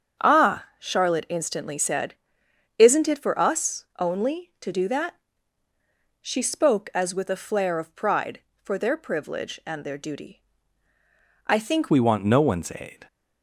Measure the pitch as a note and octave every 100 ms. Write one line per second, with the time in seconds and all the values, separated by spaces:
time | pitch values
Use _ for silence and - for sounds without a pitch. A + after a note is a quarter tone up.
0 | _ _ - D#4 A3+ F3 - _ - G3
1 | F3+ E3 - F3 D#3+ E3 D3 D3 - C#3+
2 | B2+ - _ _ _ _ _ - A#3 D4
3 | D#4 D4 G#3 - F3+ D#4+ - - _ -
4 | F3 F#3 A#3+ E4 F4 _ - F#3 F#3+ C4
5 | E4 _ _ _ _ _ _ _ _ _
6 | _ _ - C4 B3 - D4+ G#3 - F3+
7 | F#3 F#3 F#3+ F#3 - G#3 F#3 E3 D#3+ -
8 | G#3+ D#3+ - - _ _ - G3 G#3 D#4
9 | - D#3+ - - - - - D#3 C#3+ C#3+
10 | D3+ C#3+ - - _ _ _ _ _ _
11 | _ _ _ _ - G#3+ A3 D#4+ D4+ C#3+
12 | A#2 G#2+ G2+ B2 D3+ F2 D#2 - - -
13 | - _ _ _